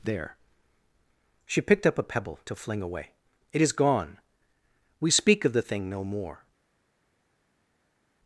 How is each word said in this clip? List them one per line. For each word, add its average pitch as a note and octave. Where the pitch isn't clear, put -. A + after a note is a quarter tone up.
There!" F#2+
She -
picked -
up D#3
a C#3
pebble F2+
to G2+
fling G#2+
away. F2
"It D3
is D3+
gone! B2
We E3
speak G#3
of C3+
the A#2
thing G2
no G2
more." G2